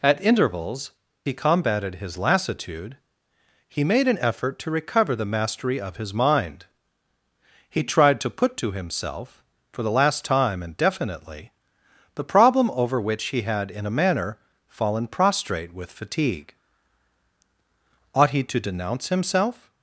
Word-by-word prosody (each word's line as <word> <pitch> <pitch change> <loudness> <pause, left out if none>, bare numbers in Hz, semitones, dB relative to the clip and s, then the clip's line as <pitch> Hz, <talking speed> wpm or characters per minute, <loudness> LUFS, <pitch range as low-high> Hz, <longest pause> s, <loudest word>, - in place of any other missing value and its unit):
At 140 +1 +5
intervals, 135 - +1 0.3
he 140 - -3
combated 115 - +1
his 95 -2 -10
lassitude, 110 - -1 0.7
he 145 - -2
made 250 - +3
an 240 -6 +3
effort 125 +1 -2
to 160 - -6
recover 160 - +1
the 110 -2 -5
mastery 110 +4 -2
of 95 -2 -9
his 105 -3 -8
mind. 125 - +1 1.0
He - - -1
tried 145 -5 +5
to - - -2
put 255 0 0
to 115 - -2
himself, 95 -5 -7 0.3
for - - -7
the 110 +2 -1
last 150 +1 +3
time, 130 -9 +1
and 85 -2 -12
definitely, - - -3 0.6
the - - -6
problem 245 +4 +6
over 125 0 -1
which 110 +1 -2
he 125 -3 -2
had, 100 -3 -3
in 105 0 -8
a 105 +3 -4
manner, 160 - +1 0.3
fallen 110 +2 -3
prostrate 185 - 0
with 90 -1 -12
fatigue: 110 - -4 1.6
Ought 145 +2 +6
he 135 -1 0
to 125 -1 -2
denounce 100 +6 -5
himself? 185 +5 -1
125 Hz, 140 wpm, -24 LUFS, 105-160 Hz, 1.6 s, problem